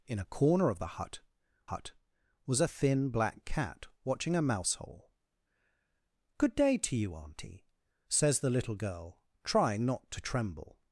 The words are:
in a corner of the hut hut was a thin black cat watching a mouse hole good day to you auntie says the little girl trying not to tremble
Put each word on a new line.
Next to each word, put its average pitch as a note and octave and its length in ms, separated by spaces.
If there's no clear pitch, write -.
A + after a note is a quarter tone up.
in A2+ 120
a F#2 60
corner E3 440
of F2+ 100
the E2 180
hut - 240
hut - 240
was C3 140
a E3 80
thin C3+ 420
black A2+ 340
cat - 420
watching C3 300
a E3 80
mouse A2 320
hole - 360
good C#4+ 160
day C#4 240
to - 180
you G2+ 180
auntie D#2 500
says D3 320
the C3+ 100
little A#2+ 240
girl F2 480
trying A#2+ 400
not - 260
to - 100
tremble G#2 600